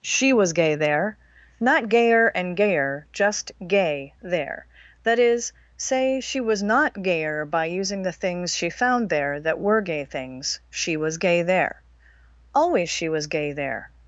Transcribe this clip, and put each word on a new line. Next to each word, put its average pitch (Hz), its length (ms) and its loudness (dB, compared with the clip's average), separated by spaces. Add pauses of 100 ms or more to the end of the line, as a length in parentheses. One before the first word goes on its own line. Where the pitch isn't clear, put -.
She 269 300 2
was 196 200 4
gay 160 200 2
there, 151 420 0 (440)
not 254 280 2
gayer 233 420 4
and 180 280 -4
gayer, 151 560 0
just 202 380 -2 (160)
gay 156 560 0
there, 175 420 -4 (380)
that 233 160 2
is 240 320 2 (240)
say 262 460 0
she - 180 -6
was 220 240 0
not 226 400 0
gayer 156 420 -2
by 160 200 -2
using 190 380 -4
the 180 120 -4
things 175 400 -4
she 190 140 -2
found 247 400 0
there 143 320 -2
that 160 180 -2
were 214 220 2
gay 156 240 -6
things, 131 560 -8 (100)
she - 240 -4
was 156 220 -2
gay 175 260 2
there, 175 400 0 (720)
always 277 340 2
she 165 200 -4
was 151 180 -2
gay 151 240 -2
there. 139 400 -6 (160)